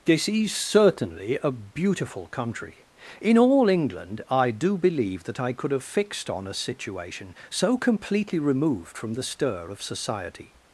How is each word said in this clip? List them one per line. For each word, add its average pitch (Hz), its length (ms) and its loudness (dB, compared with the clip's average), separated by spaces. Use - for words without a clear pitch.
This 160 220 4
is 214 280 0
certainly 120 880 2
a 151 80 2
beautiful 123 720 -4
country! - 640 -8
In 226 160 6
all 247 320 6
England, 104 600 0
I 131 200 4
do 139 260 0
believe 147 500 0
that - 140 -8
I 127 140 -2
could 143 160 -6
have 135 140 -2
fixed - 500 -4
on 95 160 -6
a 98 80 -10
situation 95 800 -10
so 240 260 2
completely 208 600 0
removed 143 580 0
from 110 200 -6
the 127 80 -6
stir 95 480 -4
of 101 120 -12
society. - 760 -8